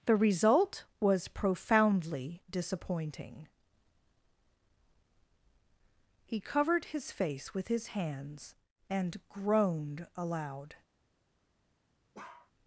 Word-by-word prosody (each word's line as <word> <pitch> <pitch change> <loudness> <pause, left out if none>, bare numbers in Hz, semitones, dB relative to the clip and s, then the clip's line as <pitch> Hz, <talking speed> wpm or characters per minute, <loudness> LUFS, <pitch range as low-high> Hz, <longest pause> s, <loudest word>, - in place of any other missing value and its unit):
The 225 - +7
result 220 - +5
was 195 -4 +3
profoundly 185 - +2
disappointing. 175 -4 -6 2.8
He 225 - -4
covered 295 - +2
his 300 -4 -6
face 145 -8 -4
with 190 -1 -4
his 230 0 -1
hands 145 - -7 0.3
and 190 -1 -2
groaned 180 -7 0
aloud. 150 -5 -6
185 Hz, 70 wpm, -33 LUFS, 160-215 Hz, 2.8 s, The